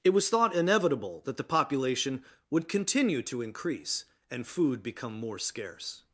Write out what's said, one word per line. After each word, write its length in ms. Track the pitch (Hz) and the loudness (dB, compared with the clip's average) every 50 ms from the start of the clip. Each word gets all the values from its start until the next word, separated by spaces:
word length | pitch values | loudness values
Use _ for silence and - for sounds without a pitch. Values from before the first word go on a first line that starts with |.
| _ | _
It 80 | 185 | 6
was 200 | 185 202 196 - | 4 4 2 2
thought 240 | 226 226 233 220 175 | 4 4 4 4 4
inevitable 680 | 175 170 180 208 220 175 165 143 110 101 95 85 80 _ | 2 4 4 4 4 4 2 2 0 -2 -8 -10 -8 _
that 100 | 110 107 | -8 -6
the 80 | - 127 | -6 -4
population 800 | - 165 160 143 - 143 135 131 127 127 - - 135 131 127 - - - _ _ _ | 0 2 2 2 2 2 0 2 0 0 0 -2 -2 -4 -6 -10 -16 -20 _ _ _
would 200 | 151 165 165 - | 0 0 0 2
continue 520 | - 202 196 - - 269 277 220 160 120 117 | -2 0 0 2 2 2 2 2 2 0 -2
to 180 | - 135 123 | -4 -6 -6
increase 640 | 117 110 107 - - 175 135 87 - - - - - _ _ _ _ _ | -6 -6 -8 -6 -4 -4 -4 -4 -4 -6 -6 -6 -6 _ _ _ _ _
and 160 | 127 123 117 | -8 -8 -8
food 360 | - - 180 170 143 127 110 | -6 0 2 2 2 2 0
become 320 | 101 117 113 - - 117 110 | -6 -10 -8 -8 -8 -8 -8
more 240 | 110 117 113 104 90 | -6 -6 -8 -6 -6
scarce. 640 | - - - 117 104 92 80 - - - - - _ _ | -8 -8 -6 -8 -10 -10 -10 -10 -12 -12 -12 -12 _ _